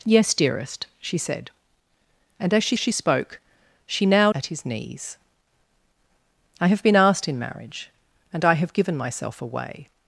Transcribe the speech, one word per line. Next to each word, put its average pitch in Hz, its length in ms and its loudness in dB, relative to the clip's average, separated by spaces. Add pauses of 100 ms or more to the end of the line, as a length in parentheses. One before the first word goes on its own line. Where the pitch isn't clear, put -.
'Yes, 220 300 4
dearest,' - 540 -2 (120)
she - 200 -6
said; - 320 -8 (880)
and 185 160 0
as 214 80 2
she - 140 0
she - 120 -2
spoke, - 520 -2 (440)
she - 200 -2
now 208 260 4
at 214 140 -6
his - 180 -12
knees. 117 540 -10 (1400)
'I 170 80 4
have 202 160 2
been 208 120 6
asked 196 300 4
in 135 140 -6
marriage, - 500 -12 (420)
and 170 120 -2
I 165 100 6
have 165 180 0
given 185 240 0
myself 123 460 -8
away.' 123 460 -10 (200)